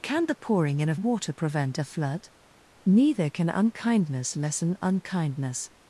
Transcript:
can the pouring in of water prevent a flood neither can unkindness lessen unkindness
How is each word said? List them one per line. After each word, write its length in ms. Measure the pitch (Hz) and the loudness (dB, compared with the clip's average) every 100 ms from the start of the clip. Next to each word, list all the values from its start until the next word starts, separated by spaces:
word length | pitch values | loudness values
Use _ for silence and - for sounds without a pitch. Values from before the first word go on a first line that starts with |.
can 240 | - 302 | -2 -2
the 100 | 320 | 0
pouring 440 | 294 - 202 151 143 | -2 0 2 2 2
in 100 | 151 | 0
of 100 | |
water 380 | 151 226 226 - | 0 0 -2 -4
prevent 460 | 143 156 151 135 127 | -4 -2 0 -2 -2
a 60 | |
flood 440 | 143 - 143 147 - _ _ - _ - | -6 -4 -4 -4 -10 _ _ -20 _ -2
neither 460 | - 202 294 233 151 | 4 6 6 2 -2
can 180 | - 170 | 0 0
unkindness 880 | - 226 - 233 226 156 131 127 | 2 0 0 0 2 2 -2 -4
lessen 420 | 147 147 - 165 185 | -4 -4 -2 -2 -2
unkindness 880 | 185 190 - 190 156 135 131 127 - _ | -2 -2 -2 -2 -2 -2 -6 -6 -12 _